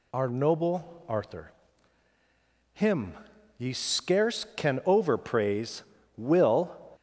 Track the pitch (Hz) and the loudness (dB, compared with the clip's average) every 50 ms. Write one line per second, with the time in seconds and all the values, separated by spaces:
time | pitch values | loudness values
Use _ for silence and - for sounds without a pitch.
0 | _ _ - 127 131 123 120 127 139 151 165 156 165 175 175 180 156 - - - | _ _ -4 -4 -2 -2 -2 0 2 0 2 2 0 -2 -2 -4 -6 -10 -20 -20
1 | - - 113 107 101 - - 85 76 - _ _ _ _ _ _ _ _ _ _ | -8 -4 -4 -4 -4 -6 -14 -16 -16 -16 _ _ _ _ _ _ _ _ _ _
2 | _ _ _ _ _ _ _ _ _ _ _ _ _ _ _ - 202 214 196 147 | _ _ _ _ _ _ _ _ _ _ _ _ _ _ _ 0 0 2 2 0
3 | 104 90 78 - - - - - _ _ _ _ 123 127 127 - - - - - | -2 -6 -10 -16 -20 -20 -20 -20 _ _ _ _ -8 -8 -6 -6 -6 -4 -4 -4
4 | - - 180 196 214 233 226 - - - - - - 151 131 131 - 185 190 214 | 0 0 2 2 2 0 -2 -6 -12 -12 -10 -2 -2 0 0 0 2 4 4 4
5 | 202 156 120 107 - - - 117 104 101 101 104 117 - - - - - _ _ | 4 2 0 0 -2 -2 0 2 2 2 0 -2 -4 -8 -12 -16 -18 -20 _ _
6 | _ _ _ - 110 131 165 180 165 113 110 143 - - - - - - - _ | _ _ _ -10 0 2 4 4 6 6 4 2 0 -2 -8 -18 -20 -20 -20 _